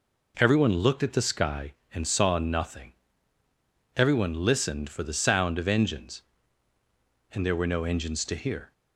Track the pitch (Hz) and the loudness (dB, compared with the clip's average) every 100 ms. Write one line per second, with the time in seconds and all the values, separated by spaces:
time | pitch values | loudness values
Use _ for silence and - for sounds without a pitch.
0 | _ _ _ - 120 151 139 87 110 139 | _ _ _ 2 4 6 4 4 2 2
1 | 131 - - - 80 71 71 - _ 90 | -2 -2 -2 -2 -2 -2 -10 -14 _ -8
2 | 82 - 98 87 82 82 78 - - _ | -4 2 2 2 0 -2 -4 -12 -20 _
3 | _ _ _ _ _ _ _ _ _ - | _ _ _ _ _ _ _ _ _ 0
4 | 131 139 90 80 92 135 - 73 73 - | 2 2 0 0 0 0 -2 -6 -8 -8
5 | 76 - - 98 90 85 87 107 104 71 | -6 -2 2 2 2 0 0 2 0 -2
6 | - - _ _ _ _ _ _ _ _ | -12 -18 _ _ _ _ _ _ _ _
7 | _ _ _ 98 92 85 87 87 82 87 | _ _ _ -4 0 0 0 0 0 -2
8 | 80 80 - 85 139 85 - _ _ | -2 -6 -6 -6 -6 -6 -10 _ _